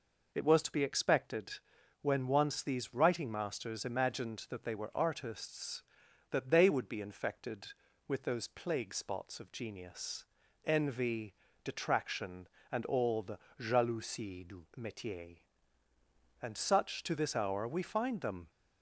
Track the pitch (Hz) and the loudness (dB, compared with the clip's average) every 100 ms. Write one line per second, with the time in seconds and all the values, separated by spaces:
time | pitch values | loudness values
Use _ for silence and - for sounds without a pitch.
0 | _ _ _ 143 139 156 - 151 139 - | _ _ _ -2 6 6 6 0 0 0
1 | - 151 - 110 101 - _ _ _ _ | 4 4 2 -8 -6 -14 _ _ _ _
2 | 143 139 127 139 147 - - 127 117 120 | 0 2 4 4 4 0 -2 -4 -4 4
3 | 165 175 131 107 104 - 117 113 123 120 | 4 4 -2 -2 -4 -4 -6 -6 -4 2
4 | 131 123 117 107 - 123 - 104 104 - | 0 0 -6 -6 -8 -8 -6 -6 -4 0
5 | 131 - 123 107 - - - - _ _ | 0 -2 -8 -8 -12 -12 -10 -10 _ _
6 | - _ _ 139 127 165 190 143 104 107 | -20 _ _ -2 4 8 8 6 0 -6
7 | 104 - 113 - 120 104 - - _ _ | -6 -4 -4 -4 -8 -8 -10 -16 _ _
8 | - 135 - 120 - - 180 151 95 - | -6 -4 -2 -4 -6 -8 -2 -2 -2 -6
9 | - 98 - - - - 113 101 90 - | -4 -6 -6 -14 -12 -8 -6 -6 -12 -10
10 | - - - _ _ _ - 156 147 120 | -10 -10 -12 _ _ _ 2 2 2 0
11 | 120 113 107 _ _ _ - - - 123 | 0 0 -6 _ _ _ -8 -6 2 2
12 | - - 98 90 90 _ _ 123 113 127 | 2 -6 -6 -8 -14 _ _ -4 0 2
13 | 120 110 95 104 - - 113 123 120 113 | 2 0 -4 -12 -14 -10 4 4 4 0
14 | - - 104 90 87 92 80 - 113 - | -4 -8 -6 -8 -12 -16 -16 -10 -10 -6
15 | 117 90 85 87 _ _ _ _ _ _ | -6 -6 -10 -16 _ _ _ _ _ _
16 | _ _ _ _ 120 107 - 196 - - | _ _ _ _ -8 -6 4 4 4 -8
17 | - 143 151 123 101 98 113 165 - 214 | -4 0 2 2 2 0 0 -2 -2 -2
18 | 254 214 120 92 85 _ _ _ | 0 -2 -2 -4 -10 _ _ _